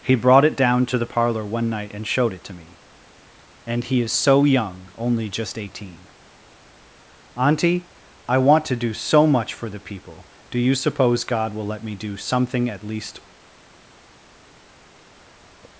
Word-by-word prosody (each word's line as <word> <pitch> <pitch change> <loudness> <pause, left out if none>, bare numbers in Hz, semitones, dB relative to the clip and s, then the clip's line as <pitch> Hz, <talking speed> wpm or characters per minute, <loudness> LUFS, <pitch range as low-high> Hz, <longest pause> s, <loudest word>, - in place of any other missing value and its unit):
He 130 - +3
brought 130 +3 +6
it 155 - +1
down 125 -1 +3
to 125 - -1
the 120 - -2
parlor 115 -2 -1
one 115 +2 -3
night 105 -2 -6
and 105 +1 -9
showed 120 -4 +1
it 95 - -15
to 100 - -12
me. 85 -1 -19 0.9
And 120 +1 -3
he 125 0 0
is 115 - -3
so 140 0 +4
young, 105 -10 0
only 115 -2 -2
just 115 +3 -6
eighteen. 100 -4 -12 1.4
Auntie, 170 +7 +2 0.4
I 130 +1 +2
want 150 +4 +5
to 130 - -2
do 120 -2 -3
so 150 +7 +4
much 130 -7 +1
for 115 - -9
the 105 0 -11
people, 100 -2 -15 0.2
do 125 - -3
you 130 +2 +2
suppose 125 -2 +1
God 110 -3 -3
will 105 -1 -7
let 105 +1 -7
me 110 -2 -7
do 100 0 -9
something 125 +2 -1
at 105 -2 -11
least 110 0 -9
120 Hz, 165 wpm, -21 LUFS, 105-130 Hz, 1.4 s, brought